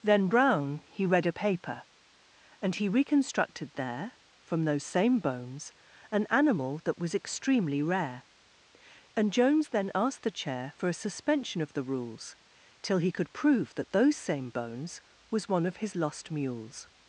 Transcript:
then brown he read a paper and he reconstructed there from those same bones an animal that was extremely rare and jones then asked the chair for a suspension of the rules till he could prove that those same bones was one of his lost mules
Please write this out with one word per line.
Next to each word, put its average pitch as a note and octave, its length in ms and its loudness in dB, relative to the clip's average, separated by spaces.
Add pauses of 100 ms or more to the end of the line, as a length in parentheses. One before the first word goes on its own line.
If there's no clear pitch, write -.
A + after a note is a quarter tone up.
then G#3 260 4
brown F3 580 4
he - 180 -2
read F3 220 4
a E3 60 0
paper F3+ 520 -4 (760)
and F#3 120 0
he G#3 140 -2
reconstructed B3+ 840 0
there C3+ 400 -6 (260)
from E3 240 -2
those D3 200 0
same A3+ 360 2
bones B2+ 540 -6 (360)
an G#3+ 200 0
animal F3+ 560 2
that D#3+ 120 -2
was E3+ 160 -4
extremely F#3 680 0
rare D3+ 420 -2 (920)
and G#3+ 200 0
jones D4 340 4
then G3 260 -2
asked A3+ 280 -2
the A3 100 -2
chair C3 460 -6
for F#3 100 -2
a F3 60 0
suspension B3 680 -2
of D3+ 140 -4
the C#3 100 -2
rules B2 500 -6 (480)
till F#3+ 160 0
he F3 140 2
could - 220 -4
prove B3+ 400 2
that - 160 -6
those C4 260 4
same C3 340 -4
bones A#2+ 520 -8 (280)
was A3 200 -2
one F3 160 2
of F#3 180 -4
his G3 120 -6
lost D#3+ 360 -4
mules B2+ 560 -6 (220)